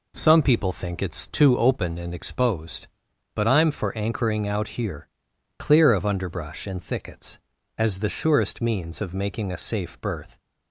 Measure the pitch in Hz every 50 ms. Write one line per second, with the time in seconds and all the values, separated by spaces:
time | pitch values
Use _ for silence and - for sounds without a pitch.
0 | _ _ _ - - 156 160 165 147 - 123 - - 92 92 - - 87 90 -
1 | 98 87 - - - - - - 151 139 123 - 117 131 127 - 98 85 85 85
2 | 85 87 87 82 - - - - 127 120 95 78 80 - - - - _ _ _
3 | _ _ _ _ _ _ _ - 104 110 131 151 165 160 - - 110 98 - 113
4 | 104 113 113 - 120 113 107 107 104 101 104 104 107 - - - 120 98 78 73
5 | - _ _ _ _ _ _ _ _ _ _ _ - - 147 160 165 135 107 92
6 | 87 104 98 95 92 87 - 90 76 76 78 - - 101 92 90 - - 123 110
7 | - - - _ - - - - _ _ _ _ _ _ _ - 113 110 95 95
8 | 101 101 - - - 160 156 127 104 - - - 120 117 113 95 85 82 80 -
9 | 104 87 90 98 98 101 - - 107 95 90 - - - 117 104 90 - - _
10 | - 104 87 78 73 - - _ _ _ _ _ _ _